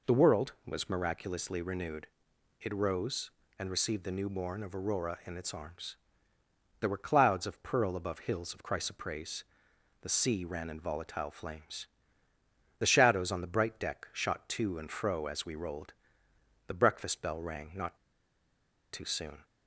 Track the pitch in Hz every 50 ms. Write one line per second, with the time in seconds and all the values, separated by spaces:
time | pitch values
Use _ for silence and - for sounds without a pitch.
0 | _ - 120 123 165 156 117 101 104 - - _ _ - - 80 - - 95 90
1 | 90 85 82 - - 98 90 85 - - 95 87 85 90 92 90 87 82 78 78
2 | - _ _ _ _ _ _ _ _ _ _ _ - 110 104 98 104 98 95 90
3 | 95 123 - - - - _ _ _ _ _ - 95 95 92 - - - 110 98
4 | 90 95 92 95 98 101 98 95 90 90 92 107 107 92 92 95 95 107 104 92
5 | 85 85 87 - - 92 87 87 90 - - 85 76 78 85 - - - - _
6 | _ _ _ _ _ _ _ _ _ _ _ _ _ _ _ _ - 98 101 -
7 | - - 151 147 131 110 98 92 - 104 - _ - - - 127 110 92 90 90
8 | 85 90 82 - - - 107 85 87 - - - - - 98 85 - - 101 -
9 | - 95 78 76 82 - - - - _ _ _ _ _ _ _ _ _ _ _
10 | - - - - - 131 113 95 90 82 87 82 82 82 78 80 80 85 76 76
11 | 80 - - 87 76 73 - - - 82 78 80 78 _ - - - _ _ _
12 | _ _ _ _ _ _ _ _ _ _ _ _ _ _ _ _ 113 - - 139
13 | 131 123 104 95 90 90 98 90 87 87 87 110 110 113 - - 98 80 71 _
14 | - - - - - 92 - - _ - - - 113 98 90 80 78 76 - -
15 | - 104 92 80 76 73 73 - - 85 78 76 85 80 73 76 - - - _
16 | _ _ _ _ _ _ _ _ _ _ _ _ _ - 95 87 123 110 - -
17 | - 87 - _ - 85 78 80 85 85 80 76 73 80 87 95 90 85 - _
18 | _ _ _ _ _ _ _ _ _ _ _ _ _ _ _ _ _ _ - -
19 | - - - - 85 76 71 71 - _ _ _ _